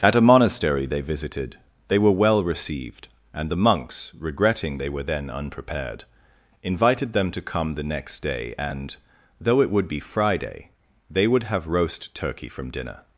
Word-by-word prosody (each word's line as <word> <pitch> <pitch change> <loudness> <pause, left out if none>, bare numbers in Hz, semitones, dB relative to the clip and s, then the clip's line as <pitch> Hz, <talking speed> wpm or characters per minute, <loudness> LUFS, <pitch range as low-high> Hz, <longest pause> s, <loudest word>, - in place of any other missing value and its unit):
At 100 +3 +7
a 120 - +6
monastery 115 - +6
they 70 +2 -2
visited 70 -2 -5 0.3
they 100 - +3
were 105 0 +6
well 105 +1 +4
received, 75 -6 -5 0.3
and 75 +1 -5
the - - -2
monks, - - +1
regretting 80 -1 0
they 70 +1 -4
were 70 0 -6
then 70 -1 -4
unprepared, 70 +1 -8 0.6
invited 115 +7 +2
them 95 -3 +2
to - - -6
come 80 -2 -3
the 75 - -5
next 75 -2 -4
day - - -5
and, 70 -1 -6 0.4
though 120 +4 +4
it - - +2
would 100 -2 +1
be 75 -2 -5
Friday, 105 +3 -2 0.4
they 95 +3 +3
would 120 -1 +3
have 95 -7 -3
roast 85 0 -1
turkey - - -6
from 65 -1 -10
dinner. - - -9
80 Hz, 170 wpm, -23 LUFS, 70-105 Hz, 0.6 s, At